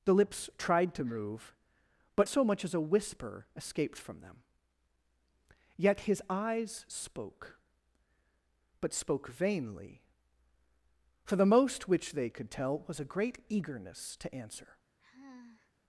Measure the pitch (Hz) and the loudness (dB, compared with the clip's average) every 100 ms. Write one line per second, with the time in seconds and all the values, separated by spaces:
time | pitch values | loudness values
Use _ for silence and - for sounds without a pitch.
0 | - 190 202 - - - - 170 180 - | 6 6 4 0 -12 -6 2 4 2 -2
1 | 127 117 104 110 - _ _ _ _ _ | -4 -4 -6 -8 -12 _ _ _ _ _
2 | _ - 202 285 233 196 180 170 156 202 | _ 2 4 4 4 2 0 -2 4 2
3 | - - 104 95 - - - - 147 - | 2 -10 -10 -10 -14 -14 -6 -2 -2 -4
4 | - 90 92 120 _ _ _ _ _ _ | -14 -14 -16 -20 _ _ _ _ _ _
5 | _ _ _ _ _ _ _ - 190 202 | _ _ _ _ _ _ _ 2 4 4
6 | - 196 - 190 220 226 220 - - - | 2 0 0 -2 0 -2 -4 -8 -12 -12
7 | - - 101 _ - - _ _ _ _ | -10 -10 -10 _ -20 -20 _ _ _ _
8 | _ _ _ _ _ _ _ _ 180 - | _ _ _ _ _ _ _ _ -4 -2
9 | - 139 - 117 190 196 117 92 95 - | -2 -2 -2 -2 0 0 -4 -10 -14 -18
10 | _ _ _ _ _ _ _ _ _ _ | _ _ _ _ _ _ _ _ _ _
11 | _ _ - 190 196 233 269 - - 175 | _ _ -2 4 8 8 6 -2 0 0
12 | - 151 120 - 110 - 131 147 151 160 | 2 -4 -4 -6 -10 -4 -4 -4 -6 -10
13 | 139 185 233 - _ 208 151 127 92 - | -6 -2 -4 -4 _ -4 -2 -8 -12 -12
14 | - - - 131 107 - - _ _ _ | -14 -12 -12 -10 -12 -16 -18 _ _ _
15 | _ 254 269 254 240 226 _ _ | _ -20 -20 -20 -20 -20 _ _